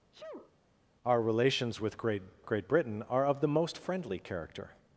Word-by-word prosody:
Our 120 -1 +5
relations 115 0 +2
with 105 -1 -3
Great 100 -5 -4
Great 105 -3 -3
Britain 110 -9 +2
are 130 +2 +3
of 140 0 +2
the 155 - +3
most 160 +2 +1
friendly 180 - -4
character. - - -9
120 Hz, 145 wpm, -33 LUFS, 110-145 Hz, -, Our